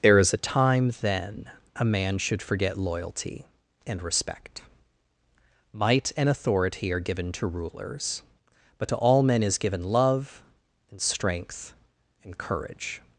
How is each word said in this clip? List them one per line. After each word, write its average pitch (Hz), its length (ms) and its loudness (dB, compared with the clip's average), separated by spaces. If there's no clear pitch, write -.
There 104 160 8
is 95 160 6
a 110 40 -2
time 131 540 2
then 101 440 -4
a 123 100 -2
man 98 320 0
should - 240 -2
forget 95 340 -2
loyalty 87 720 -6
and 98 160 -6
respect. - 640 -6
Might 110 460 2
and 143 100 2
authority 98 640 0
are 90 80 0
given 90 340 -4
to - 120 -4
rulers, 87 800 -8
but - 100 -4
to - 80 0
all 131 260 6
men 123 220 4
is 101 140 0
given 95 260 -2
love 131 580 0
and 98 120 -12
strength - 720 -4
and 95 140 -14
courage. - 640 -8